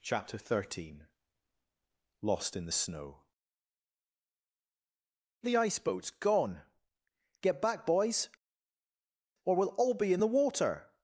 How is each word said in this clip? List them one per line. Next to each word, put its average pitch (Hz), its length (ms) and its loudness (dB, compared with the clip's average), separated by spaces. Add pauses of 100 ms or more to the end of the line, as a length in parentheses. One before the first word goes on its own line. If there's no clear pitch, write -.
CHAPTER 107 360 -2
thirteen 82 640 -4 (1160)
LOST 104 320 -2
IN 90 100 -6
THE 82 80 -6
SNOW 73 540 -8 (2250)
"The 240 140 0
ice 226 220 0
boat's 92 320 -4
gone!" 147 500 0 (800)
"Get 185 200 2
back, 220 240 0
boys, 202 440 2 (1160)
or 180 100 2
we'll 190 220 0
all 247 160 2
be 208 180 0
in 180 120 4
the 220 80 4
water!" 226 640 0 (120)